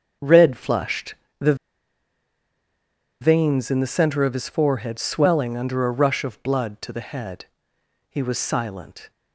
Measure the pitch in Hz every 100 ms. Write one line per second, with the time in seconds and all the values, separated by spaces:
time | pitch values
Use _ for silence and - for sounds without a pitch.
0 | _ _ 139 170 160 120 - 110 80 -
1 | - - _ _ 139 139 _ _ _ _
2 | _ _ _ _ _ _ _ _ _ _
3 | _ _ 160 160 156 139 120 131 131 -
4 | 160 143 135 123 - - 147 127 113 113
5 | - - 180 165 120 120 127 127 123 123
6 | 139 - 127 - - 135 113 101 - 117
7 | - 135 107 90 - _ _ _ _ _
8 | _ 147 123 120 - 131 113 95 - -
9 | - _ _